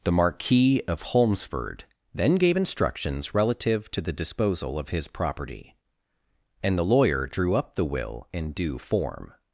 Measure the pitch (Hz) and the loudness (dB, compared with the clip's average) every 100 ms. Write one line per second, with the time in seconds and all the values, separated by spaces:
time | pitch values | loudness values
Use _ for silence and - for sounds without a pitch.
0 | - 87 87 - - 123 131 135 - 82 | 2 4 2 0 2 4 6 2 0 -6
1 | - 123 117 101 - 65 53 50 - _ | 0 2 4 2 -2 -6 -6 -12 -18 _
2 | _ - 107 180 175 180 190 - 67 - | _ 0 2 4 2 2 -2 0 -2 0
3 | - 69 - 101 110 120 117 110 - - | -4 -4 -2 0 0 0 0 -2 -2 -6
4 | 85 78 80 - 104 87 65 73 71 85 | -4 -4 -4 0 0 0 -2 -6 -4 -4
5 | - - 82 69 67 55 - _ _ _ | -4 -4 -4 -4 -10 -12 -16 _ _ _
6 | _ _ _ _ _ _ 101 92 87 127 | _ _ _ _ _ _ 0 2 4 4
7 | 120 67 67 - 90 107 - - 80 67 | 4 2 -2 0 2 0 -2 -2 -2 -2
8 | 55 57 - 85 80 73 82 64 - 104 | -6 -10 -8 -6 -6 -4 -4 -4 -2 -2
9 | 73 - - _ _ | -2 -8 -16 _ _